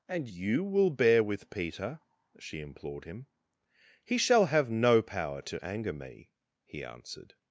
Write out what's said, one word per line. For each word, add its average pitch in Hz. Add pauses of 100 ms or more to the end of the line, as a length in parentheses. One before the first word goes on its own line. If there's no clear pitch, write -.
"And 170
you 104
will 196
bear 117
with 104
Peter?" 98 (400)
she -
implored 71
him. 101 (800)
"He 240
shall 226
have 139
no 113
power 78
to -
anger 101
me," 65 (340)
he 71
answered. 60 (180)